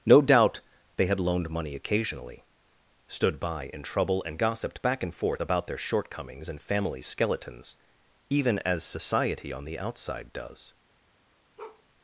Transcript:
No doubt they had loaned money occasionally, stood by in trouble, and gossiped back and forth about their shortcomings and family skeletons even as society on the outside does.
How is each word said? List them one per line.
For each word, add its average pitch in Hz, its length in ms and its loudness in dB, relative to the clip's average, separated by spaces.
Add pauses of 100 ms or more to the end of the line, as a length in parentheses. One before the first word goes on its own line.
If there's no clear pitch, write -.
No 127 160 10
doubt 127 400 4 (360)
they 95 100 4
had 95 120 2
loaned 87 300 0
money 80 260 -4
occasionally, 67 680 -4 (640)
stood 87 320 0
by 78 340 -4
in 85 100 -10
trouble, 92 420 0
and 80 140 -8
gossiped - 420 -2
back 120 220 0
and 85 100 -4
forth 85 300 0
about 87 280 0
their 69 100 -4
shortcomings 76 720 -4
and 76 100 -8
family 95 420 -2
skeletons - 760 -2 (520)
even 131 320 2
as 90 220 0
society 110 720 -2
on 69 140 -8
the 80 120 -6
outside 69 540 -6
does. - 420 -8 (1300)